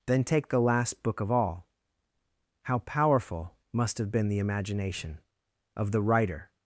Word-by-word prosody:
Then 130 +1 +4
take 150 +3 +1
the 125 - +3
last 120 0 +2
book 115 - -2
of 105 +1 -3
all. 100 -8 +1 1.0
How 125 -1 0
powerful 120 - +1 0.2
must 115 -2 -1
have 110 -4 -3
been 110 -2 +1
the 100 0 0
imagination 100 -5 -4 0.6
of 105 -1 -2
the 110 -1 +2
writer 110 -2 +1
110 Hz, 155 wpm, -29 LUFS, 100-120 Hz, 1.0 s, Then